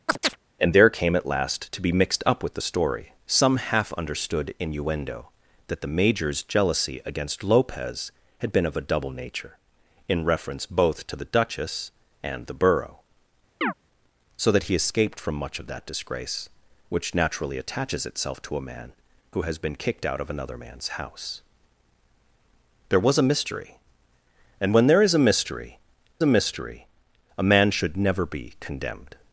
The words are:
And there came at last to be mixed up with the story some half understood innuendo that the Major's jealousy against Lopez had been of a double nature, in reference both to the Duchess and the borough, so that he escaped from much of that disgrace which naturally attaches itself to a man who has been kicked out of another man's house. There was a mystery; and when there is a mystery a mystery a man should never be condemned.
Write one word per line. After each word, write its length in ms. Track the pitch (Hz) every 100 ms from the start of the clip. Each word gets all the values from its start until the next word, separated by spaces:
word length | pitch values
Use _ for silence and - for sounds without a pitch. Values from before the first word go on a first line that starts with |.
| - - 302 - _ _
And 140 | 87
there 160 | 92 110
came 260 | - 85 87
at 100 | 67
last 460 | 69 67 - -
to 80 | -
be 120 | 90
mixed 300 | 92 92 - -
up 180 | 123
with 100 | -
the 80 | -
story 520 | - 90 78 57 - _ -
some 280 | - 131 131
half 340 | - 110 107
understood 640 | - 78 76 - 80 71 -
innuendo 720 | 82 73 73 78 65 60 - _ _ _ -
that 140 | 85
the 60 | 73
Major's 540 | 80 104 101 76 71
jealousy 600 | - 107 95 78 - 64
against 400 | - 76 73 -
Lopez 680 | 95 117 131 - 64 64 - _ _ _
had 160 | 117
been 100 | 101
of 100 | 82
a 80 | 76
double 280 | 69 76 67
nature, 480 | 64 62 - - _ _ _ _ _ -
in 160 | 90
reference 400 | 80 80 - 69
both 420 | - 92 87 76 -
to 80 | 69
the 100 | 67
Duchess 680 | 113 117 - 76 - - _ _ _
and 220 | 71 65 -
the 80 |
borough, 460 | 67 92 78 58 - _ _ _ _ _ _ 302 - _ _ _ _ _
so 160 | - 117
that 140 | 101
he 100 | -
escaped 460 | 87 - 113 110 -
from 140 | -
much 240 | 76 69 -
of 80 | 64
that 180 | 62
disgrace 640 | - 67 - 62 64 - - _ _ _ _
which 260 | 87 -
naturally 420 | 87 80 - 73 65
attaches 480 | - - 131 -
itself 360 | - - - 67
to 160 | - 73
a 80 |
man 260 | 65 60 60 - _ _ _
who 120 | 98
has 140 | 85 78
been 200 | 78 73
kicked 280 | - -
out 140 | 78 67
of 100 | 73
another 280 | 73 64 62
man's 320 | 60 62 -
house. 520 | - 73 - - - _ _ _ _ _ _ _ _ _ _ _ _ _ _ _
There 100 | 95
was 180 | 113 147
a 60 |
mystery; 540 | 131 85 - 98 - - _ _ _ _ _ _ _ _
and 140 | 98
when 140 | 110 123
there 140 | 180
is 140 | 208
a 100 | 170
mystery 540 | 120 - - 60 58 - _ _ _ _
a 100 | 156
mystery 540 | 110 - - 60 57 - _ _ _ _ -
a 60 |
man 280 | 95 101 101
should 260 | - 87 87
never 280 | 98 92
be 300 | 85 73 58 -
condemned. 560 | - 67 64 53 - - _